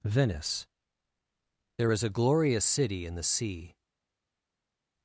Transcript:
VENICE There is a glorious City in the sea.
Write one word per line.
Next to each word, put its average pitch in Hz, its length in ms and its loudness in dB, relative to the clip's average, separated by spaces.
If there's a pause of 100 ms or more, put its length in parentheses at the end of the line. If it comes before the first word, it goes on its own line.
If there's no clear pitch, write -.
VENICE 104 600 0 (1120)
There 117 160 2
is 110 140 0
a 110 60 0
glorious 123 540 2
City 98 440 0
in 85 100 -8
the 82 80 -6
sea. 87 540 -4 (1300)